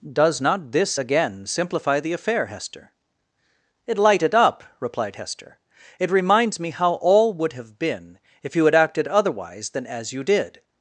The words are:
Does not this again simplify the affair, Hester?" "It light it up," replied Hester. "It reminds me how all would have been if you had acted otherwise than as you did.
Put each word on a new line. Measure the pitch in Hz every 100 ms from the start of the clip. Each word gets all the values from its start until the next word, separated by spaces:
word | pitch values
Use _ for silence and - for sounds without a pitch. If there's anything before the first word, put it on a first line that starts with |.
| 147
Does | 135 160 135
not | 135 196 139
this | 139 190 143
again | 123 147 147 98
simplify | 95 - 175 170 147 143
the | 156
affair, | 170 - 226 113
Hester?" | 101 - - - _ _ _ _ _ _ _ _ _
"It | - 202
light | 214 202
it | 160
up," | 226 196 - - _
replied | 123 - 107 98
Hester. | 104 - - _ _ _ - _
"It | 180
reminds | 190 185 208 240 -
me | 170
how | - 175
all | 170 170 202 226
would | 170 160
have | 127 113 107
been | 165 104 85 87 _ _
if | 135
you | 170 156
had |
acted | 160 156 - 135
otherwise | 196 202 110 87 95 110
than | 139 120
as | 123 113
you | 131
did. | 139 202 87 - _ _